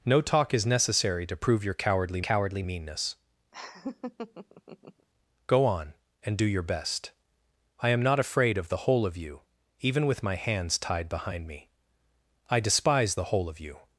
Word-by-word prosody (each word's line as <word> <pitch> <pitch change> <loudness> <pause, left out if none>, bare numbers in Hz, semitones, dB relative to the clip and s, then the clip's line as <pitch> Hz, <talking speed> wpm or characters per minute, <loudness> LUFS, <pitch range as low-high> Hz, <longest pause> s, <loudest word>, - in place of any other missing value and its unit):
"No 135 +4 +5
talk 150 -3 +2
is 115 -5 +2
necessary 110 -7 +2
to 90 - -6
prove 115 +2 +1
your 100 -2 -3
cowardly 90 -2 -1
cowardly 100 0 -1
meanness. 85 -4 -5 2.3
Go 130 +1 +5
on, 80 - -2 0.3
and 105 0 -3
do 110 - +2
your 100 -4 0
best. 85 - -4 0.7
I 120 - +2
am 120 0 +3
not 135 +2 +4
afraid 125 -5 +2
of 90 -3 -5
the - - -2
whole 125 -4 +2
of 90 -2 -5
you, 75 -4 -12 0.4
even 140 +3 +1
with 135 -5 -1
my 95 -2 -2
hands 90 -3 -1
tied 85 -1 -4
behind 85 0 -7
me. 75 -2 -15 0.8
I 120 - +4
despise 115 - +3
the 90 +2 -2
whole 95 -3 -1
of 80 0 -13
you." 75 -2 -14
100 Hz, 165 wpm, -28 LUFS, 85-120 Hz, 2.3 s, No